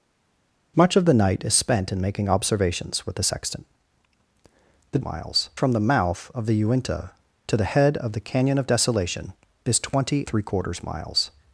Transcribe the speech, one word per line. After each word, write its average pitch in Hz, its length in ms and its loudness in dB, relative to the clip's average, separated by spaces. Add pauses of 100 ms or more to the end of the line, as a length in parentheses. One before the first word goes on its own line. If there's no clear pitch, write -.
(760)
Much 180 200 6
of 185 80 4
the 170 80 6
night 107 320 4
is 110 80 0
spent 104 400 0
in 95 80 -2
making 101 280 -2
observations 98 800 0
with - 80 -8
the 98 80 -4
sextant. - 420 -6 (1300)
The 135 120 0
miles - 520 -6
from 135 180 2
the 110 80 2
mouth 104 540 0
of 117 120 -4
the 110 100 2
Uinta 107 560 0 (360)
to - 80 0
the 107 80 2
head 143 340 2
of 117 140 -4
the 107 80 -6
Canyon 135 380 0
of 131 80 -2
Desolation 98 680 0 (320)
is 120 160 0
twenty 139 480 -2
three 110 160 0
quarters 87 400 -4
miles. - 480 -6 (220)